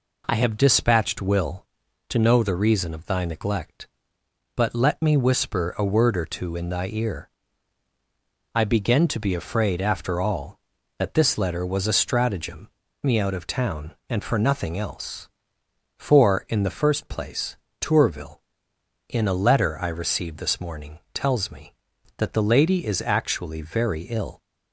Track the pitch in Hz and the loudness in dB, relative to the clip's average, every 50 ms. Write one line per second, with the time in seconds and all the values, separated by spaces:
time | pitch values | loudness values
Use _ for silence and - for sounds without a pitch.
0 | _ _ _ _ _ - 117 110 120 117 107 104 135 135 - - - - 117 113 | _ _ _ _ _ -2 0 2 0 0 2 4 4 4 4 4 2 4 2 4
1 | 107 - - - 98 95 101 98 85 71 87 95 _ _ _ _ _ _ _ _ | 2 0 -6 -4 0 2 2 2 2 -2 -6 -8 _ _ _ _ _ _ _ _
2 | _ _ - 117 110 113 123 123 110 101 90 87 104 113 110 98 87 82 80 80 | _ _ 0 4 4 6 6 4 4 2 0 2 4 2 2 2 0 -4 -6 -8
3 | - - 95 92 90 85 82 - - 98 101 92 82 _ _ _ - _ _ _ | -4 -2 -2 0 0 -2 -4 -4 -2 -2 -2 -2 -4 _ _ _ -20 _ _ _
4 | _ _ _ _ _ _ _ _ _ _ _ - 117 113 - 120 120 143 - _ | _ _ _ _ _ _ _ _ _ _ _ -2 -2 0 0 0 0 0 2 _
5 | 165 156 151 143 120 127 131 - - - - 92 85 - - - 104 98 95 110 | 2 2 4 4 4 2 2 2 -2 -2 -2 -2 -2 -2 -2 -2 -2 2 4 4
6 | 120 120 98 90 80 - - - 92 87 82 85 87 87 90 90 92 101 110 107 | 4 4 2 0 -4 -4 -6 -6 -6 -4 -4 -4 -4 -4 -4 -4 -4 -4 -4 -2
7 | 113 110 82 71 - _ _ _ _ _ _ _ _ _ _ _ _ _ _ _ | -2 -2 -4 -6 -10 _ _ _ _ _ _ _ _ _ _ _ _ _ _ _
8 | _ _ _ _ _ _ _ _ _ _ _ 117 113 101 117 107 101 - 120 139 | _ _ _ _ _ _ _ _ _ _ _ 0 2 2 2 2 2 2 4 4
9 | 175 147 - 110 - 101 90 85 - - - 113 110 104 90 85 95 104 95 - | 4 2 0 -2 -2 -2 -2 -2 -6 -2 0 0 2 2 0 0 0 0 -2 -2
10 | - - 87 87 92 107 95 76 73 92 - _ _ _ _ _ _ _ _ _ | -2 -4 -2 -2 0 -2 -2 -4 -6 -10 -16 _ _ _ _ _ _ _ _ _
11 | 95 - _ 156 156 - - - 98 90 85 87 90 90 95 98 92 107 104 - | -6 0 _ 2 2 2 0 0 -2 -2 -2 -2 -4 -2 -2 -2 -2 0 0 0
12 | - - - 120 123 123 104 87 - - 80 78 101 - _ _ _ _ _ _ | 0 0 0 0 0 0 -2 -4 -6 -10 -12 -14 -18 -20 _ _ _ _ _ _
13 | - 139 120 110 101 98 95 90 - - - - 127 101 82 76 73 78 - _ | 0 2 2 2 2 0 -2 -4 -6 -6 -4 -2 -2 -2 -2 -4 -8 -10 -14 _
14 | _ _ 120 107 - - 120 107 107 135 139 - - 80 82 95 104 - - - | _ _ -6 -4 -2 -2 0 2 2 2 0 0 -2 -4 -4 -6 -6 -8 -8 -12
15 | - - - - - _ _ _ _ _ _ _ _ _ _ _ _ _ _ _ | -12 -12 -12 -14 -16 _ _ _ _ _ _ _ _ _ _ _ _ _ _ _
16 | - - 151 143 120 101 95 - - - 117 107 98 92 - - - 151 143 - | 0 6 6 6 8 6 2 0 -2 -4 -2 0 0 -2 -2 0 0 0 0 -2
17 | - _ - - 76 76 - - - - - _ _ _ _ _ - - 160 156 | -6 _ -8 -8 -8 -8 -8 -10 -10 -10 -12 _ _ _ _ _ -4 2 4 4
18 | 139 98 76 - 71 - - _ _ _ _ _ _ _ _ _ _ _ _ _ | 4 4 2 -4 -12 -14 -16 _ _ _ _ _ _ _ _ _ _ _ _ _
19 | _ _ - 117 110 101 92 92 98 117 135 127 98 80 76 78 90 87 82 82 | _ _ -2 0 0 2 0 2 4 4 4 4 2 -2 -2 -4 -4 -4 -4 -4
20 | 85 - - - 87 82 78 73 - - - - 90 85 80 76 76 76 80 - | -4 -4 -4 -4 -4 -6 -6 -6 -6 -6 -4 -6 -6 -8 -8 -10 -10 -14 -16 -18
21 | _ _ _ - - 139 131 110 - - - - - - _ _ _ _ _ _ | _ _ _ -2 0 0 0 0 -4 -8 -10 -16 -16 -20 _ _ _ _ _ _
22 | _ _ _ - 110 101 - 113 104 104 113 135 156 165 190 180 160 113 95 - | _ _ _ -4 -4 -2 0 0 2 4 4 4 4 4 0 -2 -2 -4 -4 -4
23 | - 120 104 110 - - - - 90 80 78 80 78 80 - 113 120 110 82 80 | -2 -2 -2 -2 -2 -4 -6 -6 -6 -8 -8 -8 -10 -4 -2 -2 0 0 -2 -4
24 | 85 - 117 110 92 - - _ _ _ _ _ _ _ | -6 -4 -4 -4 -4 -4 -8 _ _ _ _ _ _ _